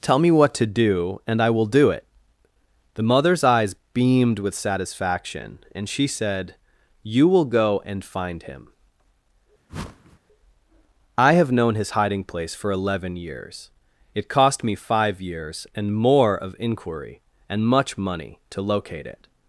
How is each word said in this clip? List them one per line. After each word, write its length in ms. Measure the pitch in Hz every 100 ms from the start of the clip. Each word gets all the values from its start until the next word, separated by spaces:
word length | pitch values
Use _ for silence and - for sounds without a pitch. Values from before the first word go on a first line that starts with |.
Tell 160 | - 135
me 140 | 170
what 240 | 160 143
to 100 | -
do 560 | 113 104 113 92 87 98 -
and 140 | 113
I 100 | 113
will 160 | 113 110
do 240 | 131 127
it." 140 | 76 _ _ _ _ _ _ _ _ _
The 80 | -
mother's 400 | 113 131 160 175
eyes 320 | 131 117 107 92 _
beamed 460 | 123 127 127 120 104
with 160 | 98
satisfaction, 1040 | - 107 98 92 - 92 90 - 76 53 - _
and 140 | - 101
she 200 | - 139
said, 480 | - 107 95 90 - _ _ _ _
"You 240 | 110 117 165
will 180 | 185
go 380 | 139 113 107 101
and 180 | - 98
find 400 | - 95 90 85
him. 260 | - 67 - _ _ _ _ _ _ _ _ _ _ - - - _ _ _ _ _ _ _ _ _ _ _ -
I 160 | 131
have 180 | 170 151
known 220 | 123 117
his 160 | 107 101
hiding 340 | 107 104 101
place 300 | 95 87 82
for 180 | - 104
eleven 420 | 95 98 98 92
years; 560 | 90 85 67 - - - _ _ _ _
it 140 | 104 -
cost 340 | 139 135 -
me 100 | 117
five 460 | 101 - 110 107 90
years 440 | 92 82 78 - - -
and 180 | 104
more 400 | 104 120 139 113
of 220 | 98 95 92
inquiry, 640 | 117 110 90 78 62 - _ _ _
and 200 | 104 110
much 280 | 131 135 -
money, 440 | 95 87 67 - _
to 100 | 98
locate 460 | 101 104 - 80 73
it. 220 | - _ _